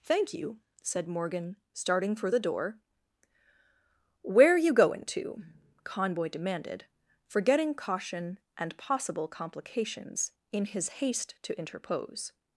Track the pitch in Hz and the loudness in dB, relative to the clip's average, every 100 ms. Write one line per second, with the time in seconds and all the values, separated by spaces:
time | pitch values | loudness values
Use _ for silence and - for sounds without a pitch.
0 | - 359 392 165 - 220 _ _ - 180 | 2 0 0 -4 -8 -10 _ _ -6 -6
1 | 170 170 170 180 170 190 _ - - 185 | -4 -4 -4 -4 -6 -10 _ -8 0 0
2 | 196 214 190 240 175 90 175 220 _ _ | 2 0 0 0 0 -2 -4 -8 _ _
3 | _ _ _ _ _ _ _ _ _ _ | _ _ _ _ _ _ _ _ _ _
4 | _ _ - 196 302 349 320 240 170 - | _ _ 4 10 10 10 6 8 6 4
5 | - - - - - - _ _ - - | -6 -6 -6 -10 -14 -20 _ _ -10 -2
6 | 190 170 160 156 180 175 - - - _ | -2 0 -4 -4 -4 -4 -6 -12 -14 _
7 | _ _ _ 208 196 294 311 285 - 185 | _ _ _ 2 4 4 2 -4 -4 -4
8 | - 175 175 190 _ - 165 - - 262 | -4 -8 -8 -10 _ -8 -8 -8 -4 -2
9 | - 165 156 - 165 147 - - 220 - | -2 -4 -6 -6 -10 -10 -6 -4 -4 -6
10 | - - - _ _ 208 202 202 - - | -10 -6 -6 _ _ -4 -2 -4 -6 -2
11 | 269 233 - - - - 160 - - 165 | -2 -2 -8 -12 -8 -6 -6 -12 -6 -4
12 | - - - _ _ | -4 -12 -14 _ _